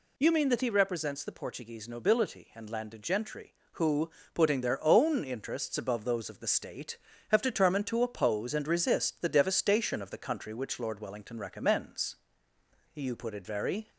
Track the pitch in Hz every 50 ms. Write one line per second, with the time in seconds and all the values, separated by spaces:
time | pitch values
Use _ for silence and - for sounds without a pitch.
0 | _ _ _ _ 269 339 330 311 294 269 254 226 262 240 202 202 196 196 185 156
1 | - 147 143 - - - 175 - 156 127 - - 120 110 117 110 104 113 117 120
2 | 110 131 226 247 208 - - 95 85 _ - 110 110 104 110 110 110 107 110 107
3 | 104 - 175 214 113 - - 104 - - _ _ _ _ _ - 165 156 147 143
4 | 160 170 - - - _ _ - 165 147 143 131 120 123 127 139 - 156 175 220
5 | 294 330 311 233 147 131 127 110 - - 120 139 - - - - 120 123 120 113
6 | 107 123 120 117 107 - 104 - 113 - - - - 95 87 120 156 - - _
7 | _ - - - _ _ - 208 - 262 - - 196 180 185 202 208 - 226 233
8 | 240 240 240 - 147 120 110 107 113 123 147 151 143 151 170 175 - 269 226 127
9 | - - - _ - 160 143 143 139 185 190 - - - 202 233 220 - - 110
10 | 101 92 - - - - 123 98 - 107 110 117 135 131 - - 120 110 110 101
11 | 104 98 101 107 104 - 117 113 104 90 - 104 117 190 214 135 80 - - -
12 | - - - _ _ _ _ _ _ _ _ _ _ _ _ _ _ _ _ 151
13 | 143 127 120 - - 113 101 101 92 107 104 101 110 135 175 214 214 _ _